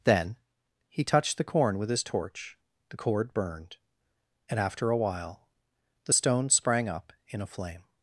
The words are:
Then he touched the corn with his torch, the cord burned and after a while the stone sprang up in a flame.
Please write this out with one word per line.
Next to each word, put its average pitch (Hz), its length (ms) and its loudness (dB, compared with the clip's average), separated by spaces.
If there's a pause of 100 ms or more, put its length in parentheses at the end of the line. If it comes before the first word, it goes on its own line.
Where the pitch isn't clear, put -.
Then 98 340 4 (520)
he - 140 -4
touched - 340 2
the 170 60 -2
corn 123 340 2
with 107 120 -2
his 120 140 0
torch, - 540 -6 (320)
the - 80 -14
cord 110 360 -2
burned 85 440 -4 (720)
and 113 80 0
after 104 300 0
a 117 80 2
while 90 500 -4 (580)
the 113 80 0
stone 127 380 2
sprang 120 400 2
up 82 240 -8 (160)
in 104 120 -6
a 98 60 -6
flame. 87 380 -10 (180)